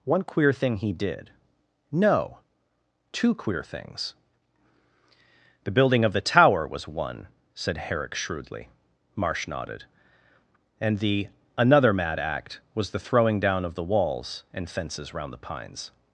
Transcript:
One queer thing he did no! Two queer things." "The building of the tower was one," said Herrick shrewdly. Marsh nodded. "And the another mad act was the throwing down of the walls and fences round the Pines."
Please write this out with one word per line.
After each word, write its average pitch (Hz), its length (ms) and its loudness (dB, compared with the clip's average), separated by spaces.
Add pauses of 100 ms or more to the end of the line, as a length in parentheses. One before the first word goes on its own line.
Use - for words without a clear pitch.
One 175 200 0
queer 147 280 4
thing 123 260 0
he 104 160 -2
did - 380 -6 (600)
no! 160 480 2 (720)
Two 240 240 0
queer 85 280 -4
things." - 520 -10 (1500)
"The 104 60 -4
building 123 340 6
of 98 80 2
the 98 80 2
tower 123 440 6
was 67 220 -10
one," 67 400 -8 (260)
said - 240 -6
Herrick - 380 -6
shrewdly. 62 540 -10 (460)
Marsh - 320 -4
nodded. 62 380 -10 (920)
"And 107 200 0
the 101 280 -2 (300)
another 127 360 6
mad 82 260 -2
act 73 440 -8 (120)
was 107 180 -4
the 98 80 -6
throwing 113 400 2
down 95 260 0
of 85 80 -6
the 85 100 -6
walls 85 600 -2 (100)
and 87 160 -8
fences 76 440 -10
round 73 200 -8
the 62 40 -16
Pines." - 540 -14 (220)